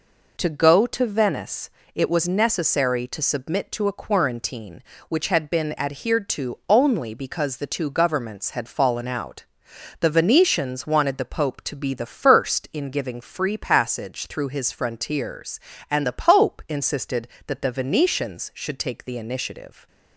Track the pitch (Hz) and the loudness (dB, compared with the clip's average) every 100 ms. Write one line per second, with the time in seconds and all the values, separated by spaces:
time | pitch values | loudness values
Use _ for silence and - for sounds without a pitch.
0 | _ _ _ - 175 147 160 175 240 - | _ _ _ -4 -4 6 8 8 6 0
1 | 233 202 208 131 95 - - _ _ - | 0 2 2 0 -6 -12 -14 _ _ -2
2 | 170 170 170 190 220 - 156 151 131 123 | 2 2 2 0 0 0 -2 0 0 0
3 | 123 - - 139 131 180 - - 202 - | -4 -4 -4 -4 -2 -4 -4 -2 -2 -2
4 | - 202 143 120 - 123 104 85 - - | -2 2 2 -2 -6 -8 -12 -16 -18 -20
5 | - 160 - 170 151 165 156 - 143 139 | -4 -4 0 0 2 -2 -2 -4 -6 -4
6 | 226 226 202 - 127 - - 220 285 202 | -2 -2 -2 -4 -4 -6 4 4 6 0
7 | 117 117 135 - 147 - 143 - 151 139 | -2 -8 -8 -4 -4 -4 -6 -4 -2 2
8 | 170 151 117 101 - 123 117 - 135 120 | 2 2 -4 -8 -6 -6 -6 0 2 2
9 | 120 123 76 - _ _ _ - - - | -4 -4 -6 -12 _ _ _ -20 -20 0
10 | 160 156 175 285 370 - 135 127 - 151 | 2 4 6 6 4 2 -2 -6 0 2
11 | 143 135 123 - 143 - - 139 139 131 | 2 -2 -6 -2 -2 -2 -12 -6 -4 -4
12 | 117 - 277 185 95 - - 151 139 139 | -8 2 6 6 4 -6 -6 -8 -4 -4
13 | 131 120 - - 185 214 - 147 117 - | -4 -8 -12 -4 -4 -4 2 2 2 -4
14 | 101 - - - 139 139 123 - 123 113 | -8 -10 -8 -4 -4 -2 -6 -4 -4 -4
15 | - 151 110 - - - - - - 147 | -4 -4 -4 -8 -12 -14 -16 -20 -2 0
16 | 135 - - 403 240 - - 147 - 135 | 0 2 6 6 6 0 -6 -4 -2 -4
17 | - 123 117 - - 139 131 123 131 202 | -2 -6 -6 -18 -10 -4 -4 -2 0 2
18 | 349 - 120 85 - - - 135 139 123 | 2 0 -6 -8 -12 -10 -10 -6 -6 -6
19 | - 120 110 127 - - - - _ _ | -8 -8 -6 -6 -6 -10 -16 -20 _ _
20 | _ | _